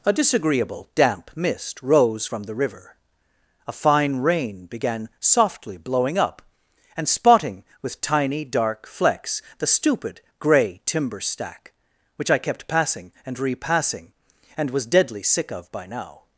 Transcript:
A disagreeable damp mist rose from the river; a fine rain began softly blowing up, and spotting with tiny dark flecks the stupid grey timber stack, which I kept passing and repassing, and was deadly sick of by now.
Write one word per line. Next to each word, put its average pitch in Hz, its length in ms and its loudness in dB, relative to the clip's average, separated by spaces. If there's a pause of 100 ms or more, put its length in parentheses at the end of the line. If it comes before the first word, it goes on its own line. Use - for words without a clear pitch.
A - 100 2
disagreeable 156 800 0
damp 120 400 2
mist 151 480 -6
rose 123 420 4
from 107 220 -6
the 110 100 -8
river; 104 400 -6 (720)
a - 60 -8
fine 147 460 2
rain 123 480 -2
began 113 420 -4 (100)
softly - 580 0
blowing 127 400 0
up, 123 240 -2 (560)
and 156 120 -4
spotting 143 560 4 (180)
with - 180 -8
tiny 147 440 0
dark 117 420 -2
flecks - 560 -2 (160)
the 151 80 -4
stupid - 540 0 (180)
grey 135 460 4
timber 127 340 -2
stack, - 540 -10 (420)
which - 160 -4
I 139 80 4
kept - 300 -6
passing 143 420 -2 (160)
and 127 140 -8
repassing, 143 720 -4 (440)
and 147 140 -2
was 117 160 -2
deadly 117 380 2
sick - 260 0
of 90 220 -10
by 95 120 -8
now. 92 380 -12 (140)